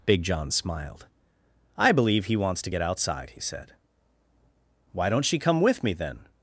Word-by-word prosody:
Big 100 Hz, -5 st, +4 dB
John 80 Hz, -6 st, -3 dB
smiled. 75 Hz, -3 st, -3 dB, 0.7 s
"I -, -, +7 dB
believe 110 Hz, -4 st, +3 dB
he 110 Hz, -, 0 dB
wants 95 Hz, -4 st, -1 dB
to 95 Hz, -, -7 dB
get 90 Hz, -2 st, -3 dB
outside," 90 Hz, +2 st, -3 dB
he -, -, -22 dB
said. -, -, -7 dB, 1.2 s
"Why -, -, -1 dB
don't 140 Hz, -, +1 dB
she 170 Hz, +4 st, +2 dB
come 165 Hz, +2 st, +2 dB
with 250 Hz, -, +3 dB
me, 110 Hz, -5 st, +1 dB
then? 80 Hz, -6 st, -9 dB
95 Hz, 180 wpm, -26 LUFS, 85-115 Hz, 1.2 s, I